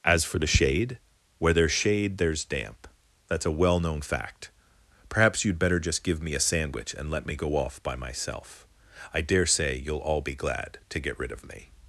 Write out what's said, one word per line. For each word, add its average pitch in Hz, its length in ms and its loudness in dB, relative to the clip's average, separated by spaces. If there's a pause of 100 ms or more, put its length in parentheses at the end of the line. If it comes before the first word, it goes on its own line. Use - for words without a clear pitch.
As 85 220 6
for - 140 -2
the 78 80 0
shade, 95 520 2 (380)
where 82 160 4
there's 80 180 4
shade 104 460 0
there's 80 280 0
damp. 55 420 -8 (400)
That's 85 180 -2
a 85 60 2
well 87 280 4
known 80 220 -2
fact. - 500 -8 (580)
Perhaps 110 360 2
you'd 90 140 2
better 87 200 2
just 80 240 -4
give 82 180 0
me 80 120 -4
a 67 60 -2
sandwich - 540 -2
and 76 180 -6
let 78 140 -4
me 90 100 -6
go 76 220 -2
off 65 280 -4
by 64 120 -4
myself. - 720 -10 (460)
I 82 100 0
dare 90 240 4
say 71 300 0
you'll 71 220 -4
all 76 240 0
be 69 120 -6
glad - 440 -6 (120)
to - 100 -4
get 67 180 -4
rid 64 140 -6
of - 140 -12
me." - 260 -20 (160)